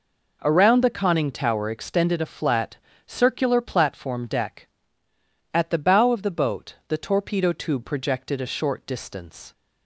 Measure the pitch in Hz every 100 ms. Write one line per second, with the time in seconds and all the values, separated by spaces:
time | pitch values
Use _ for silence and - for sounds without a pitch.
0 | _ _ _ _ 151 156 208 247 240 -
1 | 190 165 147 - 127 107 107 113 - 175
2 | 170 170 160 - 147 117 110 - _ _
3 | _ - 247 247 254 240 240 185 147 -
4 | 135 123 120 127 104 - - _ _ _
5 | _ _ _ _ _ 165 165 160 160 196
6 | 247 233 196 165 131 98 - - _ 156
7 | - 202 202 202 175 165 - 135 - 139
8 | 135 127 - 135 127 - 147 127 - 127
9 | - 95 87 - - _ _ _